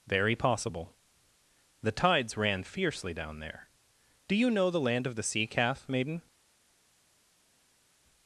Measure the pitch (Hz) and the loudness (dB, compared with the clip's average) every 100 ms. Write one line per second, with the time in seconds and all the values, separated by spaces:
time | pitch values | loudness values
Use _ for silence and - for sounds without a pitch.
0 | - 95 104 113 135 110 92 82 82 _ | 0 0 2 0 0 0 -4 -8 -12 _
1 | _ _ _ _ _ _ _ _ 110 - | _ _ _ _ _ _ _ _ -4 2
2 | 180 165 117 - 107 95 - 196 180 - | 4 4 2 2 2 2 -4 -2 -2 -2
3 | 92 82 78 78 78 - - _ _ _ | -8 -6 -8 -8 -12 -14 -20 _ _ _
4 | _ _ - 202 247 214 180 170 127 120 | _ _ -2 0 2 2 2 2 2 0
5 | 127 113 - 110 110 - 120 131 - 131 | -2 -4 -2 -2 0 2 2 0 -2 -2
6 | 131 165 _ _ _ _ _ _ _ _ | -2 -6 _ _ _ _ _ _ _ _
7 | _ _ _ _ _ _ _ _ _ _ | _ _ _ _ _ _ _ _ _ _
8 | _ _ | _ _